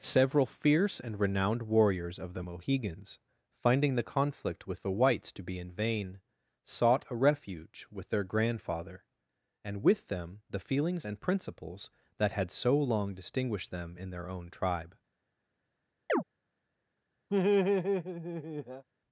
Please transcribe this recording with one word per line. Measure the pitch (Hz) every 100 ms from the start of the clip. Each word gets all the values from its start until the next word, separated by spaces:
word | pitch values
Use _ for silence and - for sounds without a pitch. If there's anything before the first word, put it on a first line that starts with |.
Several | - 131 131 147 131
fierce | - 151 151 202 -
and | 123 104
renowned | 98 95 98 117
warriors | 110 110 107 92 85 87
of | 87
the | 92
Mohegans, | 87 87 - 135 110 82 - - _ _ _
finding | _ 120 131 143 123
the |
conflict | - 139 143 - 95 85 -
with | 90
the | 98
whites | 95 131 117 -
to | -
be | 92 90
in | 90
vain, | 90 113 110 95 98 _ _ _ _
sought | - - 120 123 -
a | 120
refuge | 139 151 - 87 82 - -
with | 101 -
their | 104
grandfather, | 95 107 117 113 - 82 87 92 _ _ _ _ _ _
and | 104 101
with | 131 214 _
them | 90 85 104 _
the | 98
feelings | - 135 160 180
and | 104 104
principles | - 190 - - 85 95 - _ _ _
that | 104
had | - 92
so | - 123 143
long | 139 110 101
distinguished | 92 - - 127 101 -
them | 87 85 87
in | 95
their | 90 87
own | 92 87
tribe. | - 92 87 82 - _ _ _ _ _ _ _ _ _ _ - 370 - _ _ _ _ _ _ _ _ _ _ 196 185 202 190 202 180 190 165 170 165 170 147 151 135 135 _ _ _